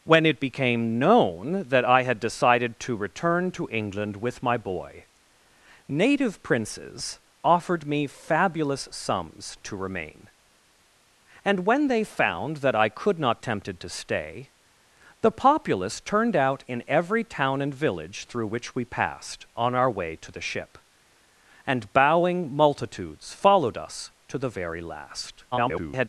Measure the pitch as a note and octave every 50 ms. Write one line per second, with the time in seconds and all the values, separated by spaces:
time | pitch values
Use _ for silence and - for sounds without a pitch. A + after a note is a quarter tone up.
0 | _ - D#3+ D#3+ D#3 D#3+ C#3+ - C#3+ C3 - - C3+ B2 A#2+ A#2 A#2 A2+ A2+ A#2
1 | C3+ F3 A3+ A#3+ D#3 G2 E2 E2 G2 C#3+ F#3 G3 E3 A#2+ C3+ B2+ A#2+ A#2+ B2 C3
2 | B2+ B2+ B2 G#2 A#2+ A2 - - C#3+ B2+ A#2+ A#2+ B2 A#2+ A2+ _ - - A#2+ G2
3 | G#2 F#2+ - - - E3+ E3+ F3 F3+ F#3 F3+ - E3+ - A2+ A2 G#2+ G#2 F#2 G#2
4 | G#2 G#2 G2+ G2+ G#2+ B2 B2 - - B2 A#2+ A#2 G#2+ G2+ F#2 E2 D2 C#2+ - F2+
5 | - _ _ _ _ _ _ _ _ _ _ _ _ - - - _ - C3+ D3+
6 | G3 C4+ C#4+ C4 C#4+ A3+ - - - - D#3+ A#2+ G#2+ - - - D2 - - -
7 | - - - - _ _ _ _ - D3 E3+ F3 - - F3+ E3 D3 D3 D3 D3
8 | D3 C3 - - - - E3 D#3 F#3 G3 D3+ D#3+ D#3 C#3 C#3 C3 - - - -
9 | - - A#2 F#2+ E2 D#2 - - - - - - - - G#2+ F#2+ F#2+ F#2+ F#2+ F2+
10 | D#2+ D#2 - - - - _ _ _ _ _ _ _ _ _ _ _ _ _ _
11 | _ _ _ _ _ _ - - _ F#3+ G3+ F#3 F3+ G3+ A#3+ D4 D4+ C4+ B3+ A3
12 | G#3+ - - - C3 G#2+ F2 E2+ G#2 C#3+ D#3+ C#3+ C3+ C3 A#2 G#2+ A2 G#2+ - -
13 | - G#3 G3 E3 D3+ A#2+ A2+ - - C3+ A2 G2 - - F#2 - - F2 - -
14 | - - A2+ F#2 D2+ D#2 D#2+ G#2+ C3+ _ _ _ _ _ _ _ _ _ _ _
15 | - - - _ - A3 - - - C4 D4 D#4 - F#3 C3 F#2+ F2+ G#2+ - -
16 | - - G3+ G#3 A3+ A#3+ F#3+ D#3 C3+ C3+ C3+ - - - B2+ A#2+ A#2 - C3+ D#3
17 | E3+ E3+ G#3+ A3+ A3 _ - - C#3 C3+ C3+ C#3 C#3 C#3+ C#3 B2+ D#3 C3+ G2 E2+
18 | D#2 E2+ G#2 - - - - A#2+ A2+ G#2 G#2+ A#2 - - - C3 A#2+ - - -
19 | G#2 D#2+ C#2 C#2 - - - - - _ _ A2+ A#2 B2 B2 B2+ B2+ C3 G#2+ F#2+
20 | F2 D#2+ D#2+ - - - - F2+ - - - G#2 E2 _ _ - _ _ _ _
21 | _ _ _ _ _ _ _ _ _ _ - - _ - B2+ B2 G#2+ G2 _ C3+
22 | C3+ D3 D#3+ F3 E3+ F3+ F3 F3+ F3 C3 C3+ C#3+ D3+ D3 C#3+ - B2+ - - -
23 | F#2 D#2+ D2+ - - - - - - G3 G3+ F#3+ C#3+ A2 E2+ F2 D#2 - - -
24 | - - _ _ _ - - C3+ C3 B2+ G2+ G2 F2 E2+ E2 E2+ E2+ E2 D#2 D2+
25 | C#2+ - - - - - - - - _ B2 B2 A#2+ B2+ - F#2 F2+ A#2 B2+ C3
26 | B2